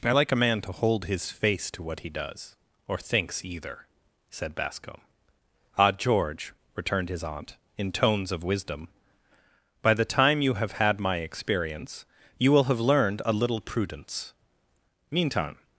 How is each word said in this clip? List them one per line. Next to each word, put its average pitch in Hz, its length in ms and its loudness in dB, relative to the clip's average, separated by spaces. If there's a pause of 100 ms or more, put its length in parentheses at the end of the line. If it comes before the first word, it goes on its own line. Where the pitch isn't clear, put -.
"I 117 100 4
like 143 200 4
a 120 100 4
man 117 200 2
to - 100 -8
hold 113 340 2
his 90 240 -4
face - 420 0
to 85 120 -12
what 80 160 -6
he 85 100 -10
does, - 460 -10 (320)
or 90 100 -2
thinks - 460 -2
either," 85 440 -10 (420)
said 80 260 -8
Bascombe. - 460 -8 (760)
"Ah, 101 140 8
George!" 95 640 0 (200)
returned 92 360 -2
his 85 120 -6
aunt, 78 360 -10 (200)
in 98 140 -4
tones 101 400 0
of 82 100 -4
wisdom, 87 460 -4 (920)
"by 110 120 4
the 110 120 2
time 147 360 4
you 131 120 2
have 104 200 -4
had 104 280 2
my 95 160 0
experience, 82 880 -6 (320)
you 131 120 4
will 143 140 8
have 123 160 2
learned 117 460 2
a 110 80 2
little 113 260 0
prudence." - 760 -6 (760)
Meantime 135 460 0 (220)